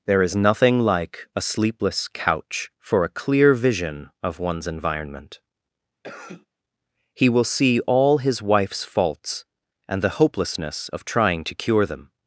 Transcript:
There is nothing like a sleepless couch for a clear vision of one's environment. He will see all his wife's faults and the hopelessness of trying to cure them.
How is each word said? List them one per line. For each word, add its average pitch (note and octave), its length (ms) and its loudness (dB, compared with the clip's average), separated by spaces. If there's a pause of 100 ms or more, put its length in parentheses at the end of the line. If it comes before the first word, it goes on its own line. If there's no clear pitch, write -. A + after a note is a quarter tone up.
There G2 160 4
is F2+ 120 0
nothing A2 440 4
like F#2 560 -2
a G2 60 -2
sleepless G#2+ 640 -2
couch - 720 -6
for G2 240 0
a E2+ 60 -2
clear C#3 440 4
vision F2 560 -2 (140)
of E2+ 160 -6
one's E2+ 280 -4
environment. D#2 720 -8 (1800)
He B2+ 140 4
will A#2+ 160 4
see B2 420 2
all C#3 320 4
his B2+ 240 -2
wife's G2+ 400 0
faults - 640 -4 (440)
and G2 140 -2
the - 160 -2
hopelessness F2 760 -2
of - 120 -10
trying F#2 400 0
to - 100 -8
cure G#2+ 300 0
them. D2 280 -10 (140)